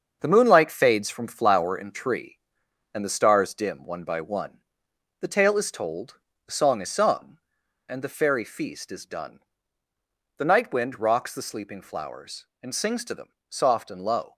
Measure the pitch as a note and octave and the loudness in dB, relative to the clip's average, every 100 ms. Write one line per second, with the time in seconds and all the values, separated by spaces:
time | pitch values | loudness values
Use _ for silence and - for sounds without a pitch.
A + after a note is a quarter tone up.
0 | _ _ D3 G3+ B3 E3+ D#3+ - C3 G#2+ | _ _ 4 6 8 8 6 4 4 4
1 | G#2 - A#2 - A2 F#2+ F2 F#2+ G2+ G2 | -2 -10 -12 0 4 4 2 -6 -10 -8
2 | C3 G2 - _ _ _ _ _ _ G#2+ | -4 -4 -6 _ _ _ _ _ _ -8
3 | G2+ - A2+ G#2 F#2 - G#2 D2 C2+ F2 | -6 2 6 6 2 -4 -6 -6 -12 -10
4 | E2+ E2 D#2+ G2+ D#2 _ _ _ _ _ | -6 -6 -4 -6 -8 _ _ _ _ _
5 | _ _ F#3 G3+ G3+ G#3 G3+ - F2+ E2 | _ _ -4 2 2 2 -4 -8 -8 -8
6 | A#2+ _ _ _ _ - D3 A#2 F2+ - | -12 _ _ _ _ 0 2 2 -4 0
7 | G#3 G#2 C2+ - _ _ _ _ - B2+ | 0 0 -6 -20 _ _ _ _ -14 -10
8 | C3 - D3+ C3 G2+ - C3+ D2 - F#2 | -10 -2 0 0 -4 -8 -10 -10 -14 -14
9 | - E2+ C#2+ A#1+ _ _ _ _ _ _ | -12 -12 -12 -16 _ _ _ _ _ _
10 | _ _ _ _ C#3+ G#3 B3 C3 B2 B2+ | _ _ _ _ 2 2 2 -4 -4 -2
11 | A2 A#2 - - - A2+ G2+ G2 - F2 | 0 0 -2 -12 -10 -10 -12 -14 -10 -10
12 | D2 B1+ C#2+ - _ _ B2 - G#3 A#3 | -10 -12 -16 -18 _ _ -10 -6 -4 -4
13 | A#3+ - - _ _ - C#3 A2+ - F#2 | -8 -12 -12 _ _ 0 2 2 -4 -8
14 | F#2+ A2+ - | -4 -4 -4